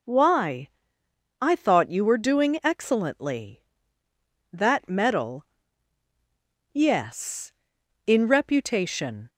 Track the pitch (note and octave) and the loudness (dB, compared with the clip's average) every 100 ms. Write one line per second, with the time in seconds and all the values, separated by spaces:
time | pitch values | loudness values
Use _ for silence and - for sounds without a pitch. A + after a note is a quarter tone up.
0 | - B3+ D#4 E4+ E3+ B2 C#3 _ _ _ | 0 4 4 4 -2 -6 -12 _ _ _
1 | _ _ _ _ C4+ F4 - F3 D#3+ F3+ | _ _ _ _ -2 0 4 4 4 0
2 | G#3 A#3 A3+ C#4+ C#4+ D#4 D4+ E4+ - A#3 | 0 0 0 0 0 0 -2 -4 -4 -2
3 | E3 - C#3+ A#2+ G2+ - _ _ _ _ | -2 -6 -8 -8 -10 -20 _ _ _ _
4 | _ _ _ _ _ F3 G#3 C#4 - F#3 | _ _ _ _ _ -2 0 0 -2 -2
5 | A#3 G3+ A2+ C3 _ _ _ _ _ _ | 0 -2 -4 -10 _ _ _ _ _ _
6 | _ _ _ _ _ _ _ C#4+ D4+ F#3 | _ _ _ _ _ _ _ 0 2 0
7 | A2+ - - - - _ _ _ _ _ | -4 -12 -12 -12 -14 _ _ _ _ _
8 | - A3+ A3+ C4+ - C#4+ - A3 F3+ - | 2 2 4 2 2 -2 0 -4 -4 -6
9 | C#3 G#2 A2+ | -8 -10 -14